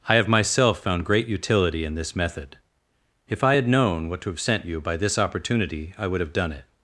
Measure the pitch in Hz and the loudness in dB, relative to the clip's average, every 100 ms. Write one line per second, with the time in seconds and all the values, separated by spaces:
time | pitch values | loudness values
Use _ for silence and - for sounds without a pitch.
0 | - 117 107 110 104 - 123 98 104 90 | 4 2 4 2 2 4 4 2 -2 -2
1 | - 104 120 98 - 107 90 80 80 78 | 2 0 0 -6 2 2 2 0 -6 -6
2 | 80 90 92 - 69 - _ _ _ _ | -6 -4 -4 -4 -16 -20 _ _ _ _
3 | _ _ _ 110 131 139 120 131 120 82 | _ _ _ 0 2 2 4 2 2 0
4 | 82 87 - 82 - 107 90 80 76 85 | -4 -6 -6 -4 -2 -2 -2 -6 -4 -2
5 | 101 - 95 - - 117 87 78 80 - | -2 0 0 -2 -2 -2 -2 -4 -10 -6
6 | 98 92 82 98 85 71 - _ | -4 -2 -2 -2 -2 -6 -16 _